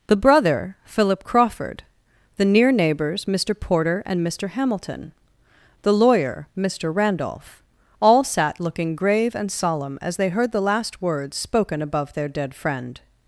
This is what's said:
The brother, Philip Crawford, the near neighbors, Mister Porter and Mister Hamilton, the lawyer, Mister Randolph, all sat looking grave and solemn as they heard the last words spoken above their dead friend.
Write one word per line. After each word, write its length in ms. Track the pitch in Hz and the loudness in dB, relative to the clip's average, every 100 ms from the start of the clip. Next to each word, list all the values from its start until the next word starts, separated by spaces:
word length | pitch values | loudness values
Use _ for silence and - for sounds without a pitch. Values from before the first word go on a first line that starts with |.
| - | 0
The 80 | |
brother, 600 | 208 262 302 185 127 185 - | 4 6 6 4 0 -4 -14
Philip 400 | _ - 202 190 | _ 0 2 0
Crawford, 600 | - 240 233 - - - _ _ _ _ _ - | 2 2 2 -2 -12 -12 _ _ _ _ _ 0
the 80 | |
near 260 | 196 208 254 | 4 6 6
neighbors, 560 | 247 165 151 151 190 - | 4 2 0 -4 -4 -4
Mister 260 | 190 - | -4 -2
Porter 480 | 202 - 170 160 180 - | -6 0 0 2 -2 -2
and 160 | 180 | -2
Mister 260 | 170 - 196 | -2 -4 -8
Hamilton, 640 | 214 269 202 - 135 165 _ _ _ _ _ _ _ | -4 -2 -4 -8 -12 -14 _ _ _ _ _ _ _
the 100 | 202 | 0
lawyer, 540 | 208 240 226 131 - 147 | 4 4 4 0 -6 -10
Mister 360 | - 190 - 165 | -6 -4 -4 -4
Randolph, 720 | 170 208 185 131 - - - _ _ _ _ | 0 0 0 -6 -8 -18 -20 _ _ _ _
all 220 | 214 247 | 6 6
sat 380 | 269 - 151 - | 4 0 -2 -2
looking 340 | 170 - 165 | -6 -4 -6
grave 400 | 156 196 214 233 | -2 0 2 0
and 160 | 214 202 | -2 -6
solemn 480 | - 175 156 139 139 | -4 -2 -2 -6 -8
as 160 | - 175 | -8 -2
they 120 | 190 | -2
heard 220 | 190 240 | 0 -2
the 100 | 220 | 0
last 420 | 196 214 226 - | 0 -2 -4 -6
words 340 | 180 151 139 - | -4 -4 -6 -10
spoken 460 | - - - 151 | -2 0 0 -4
above 300 | 147 151 143 | -2 -4 -4
their 160 | - 147 | -6 -6
dead 260 | 143 139 | -4 -8
friend. 460 | 135 160 131 123 123 _ _ | -4 -4 -4 -8 -14 _ _